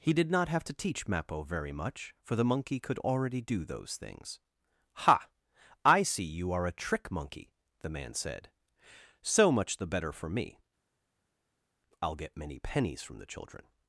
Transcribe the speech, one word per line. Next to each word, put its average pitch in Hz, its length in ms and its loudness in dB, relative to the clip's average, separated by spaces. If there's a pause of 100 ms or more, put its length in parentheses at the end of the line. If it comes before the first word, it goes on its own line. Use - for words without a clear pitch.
He 160 120 4
did 160 180 2
not 180 180 4
have 160 140 0
to - 100 -8
teach - 320 -4
Mappo 78 400 -2
very 73 260 -4
much, 76 520 -6
for - 120 -2
the 117 160 4
monkey 131 280 0
could - 200 -4
already 131 400 0
do 110 240 -2
those 62 340 -8
things. 50 420 -12 (680)
"Ha! - 240 6 (560)
I 170 160 8
see 107 220 -2
you 85 280 -2
are 90 140 2
a 87 60 2
trick - 400 -4
monkey!" - 400 -6 (300)
the - 80 -6
man 73 260 -8
said. - 340 -6 (720)
"So 202 300 6
much 110 260 2
the 85 160 -4
better 80 180 -2
for - 160 -8
me. 101 300 -4 (1400)
I'll 80 140 -2
get 78 220 -10
many 76 240 -2
pennies - 420 -2
from - 160 -14
the 95 80 -14
children." - 380 -14 (240)